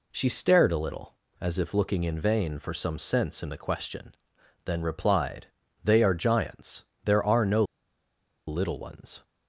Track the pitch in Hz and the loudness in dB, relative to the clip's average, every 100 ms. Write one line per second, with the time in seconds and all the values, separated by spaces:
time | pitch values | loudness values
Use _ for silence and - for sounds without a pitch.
0 | _ - 131 - - 180 117 80 78 - | _ -2 0 0 4 6 6 2 -2 -6
1 | - _ _ _ 90 85 85 101 98 92 | -12 _ _ _ -2 0 0 0 0 0
2 | 85 80 104 110 82 76 - 82 85 78 | 0 0 0 0 -2 -4 -6 -4 -4 -4
3 | - 127 107 - 76 - - 85 - - | -2 0 0 -4 -6 -6 -6 -6 -6 -10
4 | - _ _ _ _ _ - 85 82 78 | -14 _ _ _ _ _ -6 -2 -2 0
5 | 104 95 67 50 - _ _ _ 104 110 | 2 2 0 -8 -18 _ _ _ 2 4
6 | 107 87 - 117 76 - - - _ _ | 4 2 2 0 -2 -10 -14 -14 _ _
7 | - 104 101 117 104 107 107 _ _ _ | 0 2 4 2 2 2 0 _ _ _
8 | _ _ _ _ - 78 92 71 - - | _ _ _ _ -8 -4 -4 -4 -10 -14
9 | - - _ _ | -14 -14 _ _